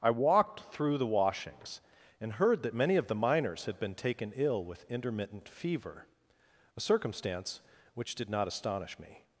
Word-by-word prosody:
I 115 - +6
walked 210 - +4
through 150 -1 +1
the 130 - +1
washings, 100 -4 0 0.4
and 110 0 -6
heard 230 - +4
that 120 - -2
many 135 +11 +4
of 170 - +3
the 110 - -1
miners 140 +8 +2
had 105 -4 -5
been 95 -3 -4
taken 120 -1 -3
ill 135 -8 +1
with 85 0 -14
intermittent 110 -5 -5
fever, 170 -2 -5 0.7
a - - -6
circumstance 105 - 0 0.3
which 120 -1 -5
did 120 -3 -5
not 105 -2 0
astonish 100 -1 -4
me. - - -19
115 Hz, 165 wpm, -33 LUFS, 105-150 Hz, 0.7 s, I